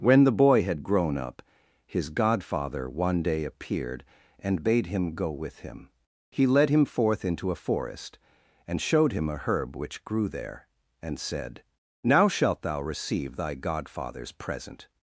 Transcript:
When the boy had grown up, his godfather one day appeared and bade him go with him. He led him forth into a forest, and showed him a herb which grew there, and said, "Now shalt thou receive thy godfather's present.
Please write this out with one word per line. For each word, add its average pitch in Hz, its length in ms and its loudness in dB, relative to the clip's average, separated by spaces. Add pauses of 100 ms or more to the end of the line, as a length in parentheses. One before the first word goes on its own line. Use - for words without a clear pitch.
When 131 220 8
the 135 80 8
boy 127 320 6
had 87 180 -2
grown 87 340 2
up, 64 280 -8 (420)
his 80 220 -4
godfather 78 800 -2
one 87 340 0
day 80 220 0
appeared 65 640 -6 (340)
and 95 240 -2
bade 117 220 2
him 87 280 -2
go 85 160 -4
with 73 300 -8
him. 58 300 -14 (400)
He 135 160 2
led 139 240 4
him 151 160 6
forth 110 400 0
into 90 260 -2
a 85 40 -2
forest, 65 640 -4 (480)
and 85 140 -2
showed 151 320 2
him 82 160 -2
a 76 80 -4
herb 71 400 -4
which 71 300 -10
grew 107 240 0
there, 55 380 -10 (340)
and 76 180 -6
said, 62 440 -8 (380)
"Now 160 280 4
shalt 110 320 0
thou 76 180 -4
receive 73 560 -4
thy 76 200 -6
godfather's 67 760 -8
present. - 560 -10 (220)